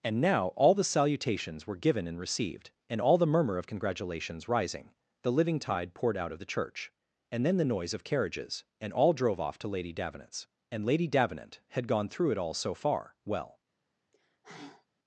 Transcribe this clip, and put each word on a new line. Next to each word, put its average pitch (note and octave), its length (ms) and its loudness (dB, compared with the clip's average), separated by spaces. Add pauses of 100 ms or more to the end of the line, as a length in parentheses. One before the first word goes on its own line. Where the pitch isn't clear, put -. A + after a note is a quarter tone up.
And A2+ 160 0
now C#3 360 4
all D3+ 180 8
the G3 100 2
salutations C3+ 840 0
were G#2 80 -4
given G2+ 320 2
and E2+ 100 -6
received, F#2 540 -6 (180)
and A2+ 100 -2
all C#3+ 180 6
the E3+ 100 4
murmur D3 320 2
of F2 80 -8
congratulations F2+ 800 -4
rising, G2+ 440 -2 (300)
the B2 100 0
living D#3+ 280 2
tide F2 340 -2
poured A2+ 240 0
out E2+ 140 -4
of E2 80 -10
the F#2 80 -12
church; - 480 -6 (360)
and A#2+ 160 0
then F#3 120 2
the D#3+ 80 2
noise F#2 280 0
of G2+ 120 -8
carriages, G2 580 -4 (160)
and G#2 140 -8
all D3+ 180 4
drove A#2 300 0
off D2 180 -4
to - 80 -6
Lady F#2 240 -4
Davenant's; D2+ 560 -8 (240)
and G#2+ 140 -4
Lady D#3+ 220 2
Davenant G#2+ 520 0 (100)
had B2 160 -4
gone A2 220 2
through D#3 240 0
it G#2 60 0
all E2+ 160 -2
so F#2+ 200 -4
far, G#2 520 -4
well. G2 340 -4 (1500)